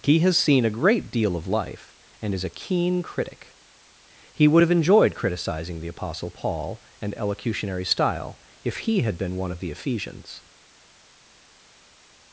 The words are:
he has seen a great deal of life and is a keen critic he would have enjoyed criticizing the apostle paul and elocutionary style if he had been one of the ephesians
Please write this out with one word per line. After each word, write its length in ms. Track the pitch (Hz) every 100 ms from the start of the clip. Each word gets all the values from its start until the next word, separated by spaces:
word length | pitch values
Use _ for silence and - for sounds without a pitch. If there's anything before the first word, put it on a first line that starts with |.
he 160 | - 156
has 180 | 180 170
seen 280 | - 135
a 40 | 117
great 420 | 107 170 226 -
deal 240 | 117 104
of 120 | 87 87
life 480 | 107 - - - - - -
and 120 | 104
is 100 | 95
a 60 | 90
keen 540 | - - 180 175 180
critic 520 | 170 - - - - - - - - - - - -
he 140 | - 151
would 160 | 160
have 100 | 165
enjoyed 420 | 175 156 208 120
criticizing 640 | - 101 90 - 80 85 82
the 80 | 82
apostle 420 | - 87 85 90
paul 520 | - 110 82 76 113 - -
and 160 | 101 -
elocutionary 640 | 104 101 117 104 101 92
style 560 | 92 - 143 82 57 - - -
if 160 | 120 -
he 220 | - 220
had 160 | 113 87
been 180 | 90 92
one 160 | 92
of 80 | 85
the 120 | 87
ephesians 680 | 73 135 117 - - - - - - - - - - - - - - - - - - - - - - -